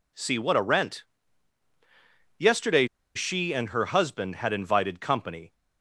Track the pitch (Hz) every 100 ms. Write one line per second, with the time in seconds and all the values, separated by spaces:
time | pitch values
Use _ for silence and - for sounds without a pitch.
0 | _ - - 120 131 135 98 160 156 -
1 | _ _ _ _ _ _ _ _ _ _
2 | _ _ _ _ 190 233 233 156 131 _
3 | _ - - 185 175 135 113 120 104 185
4 | 160 - 95 87 117 104 92 101 98 87
5 | - 131 92 82 82 _ _ _